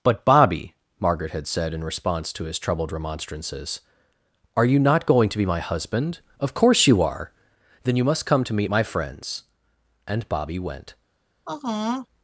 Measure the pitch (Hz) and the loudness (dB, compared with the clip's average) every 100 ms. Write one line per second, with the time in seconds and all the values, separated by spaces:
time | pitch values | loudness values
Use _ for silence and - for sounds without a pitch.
0 | 127 113 - 143 120 80 - _ _ _ | 2 2 4 6 6 2 -8 _ _ _
1 | 90 82 80 80 76 - 82 80 80 - | -2 -2 -4 -8 -6 -4 -4 -4 -8 -4
2 | 95 85 82 - 80 82 - 82 80 80 | -4 -4 -6 -8 -8 -6 -4 -4 -4 -6
3 | 78 78 - 78 80 69 71 - _ _ | -8 -8 -10 -10 -10 -10 -10 -14 _ _
4 | _ _ _ _ _ - 120 139 139 160 | _ _ _ _ _ 0 4 4 4 2
5 | - 127 107 107 95 85 - 85 - 113 | 4 4 4 2 0 -2 -4 -6 -4 -4
6 | 160 175 _ _ 139 - 240 240 - 104 | -4 -8 _ _ -6 2 4 6 6 4
7 | 78 69 - _ _ _ _ _ 127 123 | 2 -4 -12 _ _ _ _ _ -2 0
8 | 127 156 - 143 123 107 101 104 113 87 | 0 -2 2 0 2 0 0 0 0 -4
9 | 71 71 - - _ _ _ _ _ _ | -4 -8 -12 -14 _ _ _ _ _ _
10 | - 107 - 78 76 87 90 69 - - | -6 -6 -2 -4 -4 -6 -6 -10 -16 -20
11 | _ _ _ _ - 302 254 214 220 226 | _ _ _ _ -12 -8 -6 -4 -4 -6
12 | 247 _ | -8 _